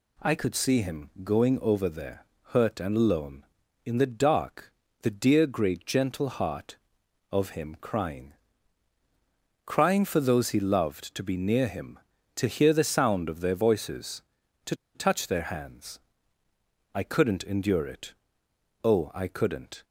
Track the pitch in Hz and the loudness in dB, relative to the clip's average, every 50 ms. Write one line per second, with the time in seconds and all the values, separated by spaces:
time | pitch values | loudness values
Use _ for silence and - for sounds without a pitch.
0 | _ _ _ _ - 151 156 160 - 123 - - - 135 131 123 101 92 82 76 | _ _ _ _ -2 -2 -2 0 -2 -4 -4 -2 0 2 2 2 0 -2 -6 -8
1 | 71 - _ 95 95 95 104 110 120 127 131 - - 110 104 98 95 90 78 80 | -12 -16 _ -12 -2 2 4 4 4 4 2 2 2 2 2 2 2 -4 -4 -6
2 | 73 64 60 - _ _ _ _ _ - - 123 117 107 - - 90 98 107 113 | -10 -10 -12 -16 _ _ _ _ _ -2 2 2 2 2 0 -4 -4 -2 0 2
3 | 117 107 90 80 73 69 69 71 - _ _ _ _ _ _ _ _ 123 117 120 | 4 2 2 0 -2 -8 -12 -16 -20 _ _ _ _ _ _ _ _ -4 0 0
4 | 135 127 117 107 139 147 156 104 71 64 _ - - _ _ _ _ _ _ _ | 0 0 0 2 2 2 4 2 -2 -4 _ -20 -20 _ _ _ _ _ _ _
5 | - 120 104 98 - 127 143 156 160 143 120 117 110 95 90 85 _ - - 131 | -4 -4 -4 2 2 4 4 4 4 2 0 0 0 0 0 -2 _ -2 0 0
6 | 135 135 - - 147 131 - - 98 80 73 71 - - - _ _ _ _ _ | 0 0 -4 -6 -6 -6 -4 -4 -4 -4 -4 -8 -12 -16 -20 _ _ _ _ _
7 | _ _ _ _ _ _ - 98 98 - - 87 78 76 80 - - - - 110 | _ _ _ _ _ _ -2 -2 -2 -2 -6 -10 -10 -10 -12 -14 -10 -6 -4 -4
8 | 95 82 71 64 65 73 76 _ _ _ _ _ _ _ _ _ _ _ _ _ | -4 -4 -8 -10 -16 -20 _ _ _ _ _ _ _ _ _ _ _ _ _ _
9 | _ _ _ _ _ _ _ _ _ _ _ _ _ - - - 151 170 196 202 | _ _ _ _ _ _ _ _ _ _ _ _ _ -4 2 2 4 4 4 2
10 | 202 - - 165 139 127 123 123 117 - - 107 98 95 101 95 82 76 71 - | 0 2 0 0 2 4 4 4 2 2 0 0 2 2 2 2 2 0 -4 -10
11 | - - _ - 98 95 95 90 92 98 110 127 135 104 98 85 69 62 - - | -18 -12 _ -10 -6 -4 -4 -2 0 0 0 0 0 -2 -4 -10 -12 -12 -18 -20
12 | _ _ _ _ _ _ _ - - 110 - - 147 151 160 156 151 - - 156 | _ _ _ _ _ _ _ -4 -4 -4 2 4 4 6 6 4 0 2 2 2
13 | 135 117 101 92 82 80 80 82 87 90 95 90 110 117 110 101 - - 71 62 | 2 2 2 0 -2 -4 -6 -4 -2 -2 0 2 4 2 2 2 -2 -10 -10 -10
14 | - - - - _ _ _ _ _ _ _ _ _ - - - _ _ _ - | -10 -14 -14 -16 _ _ _ _ _ _ _ _ _ -10 -10 -10 _ _ _ 0
15 | - 196 185 - - - 92 85 85 - 92 78 71 67 64 65 - - - - | 0 0 2 2 -2 -2 -2 -2 -2 -4 -8 -8 -10 -12 -18 -18 -18 -18 -18 -20
16 | _ _ _ _ _ _ _ _ _ _ _ _ _ _ _ _ _ _ _ 101 | _ _ _ _ _ _ _ _ _ _ _ _ _ _ _ _ _ _ _ -6
17 | 95 _ - - 156 120 98 87 - - 98 101 92 104 95 85 73 67 65 _ | -6 _ 0 2 2 2 2 -2 -2 -4 -4 -2 2 2 2 2 0 -4 -8 _
18 | - - _ _ _ _ _ _ _ _ _ _ _ _ _ _ - 113 107 90 | -16 -20 _ _ _ _ _ _ _ _ _ _ _ _ _ _ 2 2 4 4
19 | 78 69 - 95 95 92 _ - 117 95 76 65 64 _ - - _ _ | 2 -4 -6 -6 -6 -6 _ -2 -2 -2 -2 -6 -10 _ -18 -20 _ _